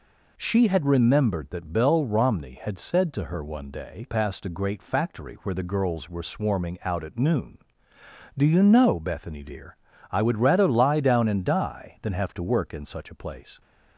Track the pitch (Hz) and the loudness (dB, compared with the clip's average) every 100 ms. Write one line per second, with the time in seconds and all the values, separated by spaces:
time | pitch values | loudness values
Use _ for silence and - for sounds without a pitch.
0 | _ _ _ _ - 226 226 185 143 135 | _ _ _ _ 0 4 4 4 4 4
1 | 120 143 123 85 71 87 82 87 127 165 | 6 4 4 0 -6 -8 -4 0 2 2
2 | 131 107 127 98 65 - 107 101 - 180 | 2 2 2 0 -6 -10 -8 -8 -2 0
3 | 180 - 71 82 73 76 71 71 62 92 | 0 -4 -6 -6 -6 -8 -8 -10 -10 -12
4 | - 113 107 - 95 85 98 107 - 131 | -4 -2 -2 -4 -8 -4 -4 -4 -4 -2
5 | 170 - 69 - 98 90 87 98 95 82 | -2 -6 -14 -8 -6 -4 -2 -2 -2 -4
6 | - 85 - - 107 98 87 90 95 87 | -8 -10 -8 -4 -2 -2 -2 -6 -4 -4
7 | 78 117 143 151 - - _ _ _ _ | -6 -2 0 0 -4 -18 _ _ _ _
8 | - - - - 147 170 202 233 254 90 | -20 -20 -14 0 4 6 8 8 6 2
9 | 82 80 85 76 71 71 - - _ _ | -2 -6 -8 -10 -12 -14 -16 -20 _ _
10 | - 95 110 107 127 185 190 117 131 151 | -6 0 0 2 2 4 4 4 4 2
11 | 135 123 113 101 92 180 110 - - - | 2 2 2 0 0 -2 -4 -8 -18 -10
12 | 110 90 98 - 90 117 82 76 73 - | -6 -4 -4 -4 -2 -2 -2 -8 -10 -10
13 | - - 85 67 - - _ _ _ | -12 -12 -12 -12 -16 -20 _ _ _